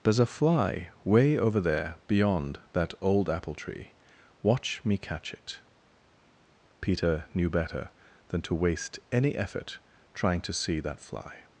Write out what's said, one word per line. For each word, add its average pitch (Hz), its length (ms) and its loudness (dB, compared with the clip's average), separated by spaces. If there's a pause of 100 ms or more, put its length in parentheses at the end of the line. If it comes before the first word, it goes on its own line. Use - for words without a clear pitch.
There's 107 160 4
a 120 60 6
fly 117 640 0 (140)
'way 131 340 6
over 107 220 2
there 82 380 0 (100)
beyond 95 520 2 (140)
that 85 280 0
old 98 280 2
apple 80 240 -4
tree; - 400 -12 (480)
watch - 420 0
me 104 140 2
catch - 340 -8
it." - 300 -16 (1160)
Peter 82 460 0 (100)
knew 87 160 2
better 80 400 -4 (380)
than 87 120 -2
to - 140 -2
waste 85 420 -2 (140)
any 131 240 2
effort - 420 -8 (380)
trying 90 260 0
to - 120 -8
see 82 260 -2
that 73 200 -6
fly. - 440 -14 (160)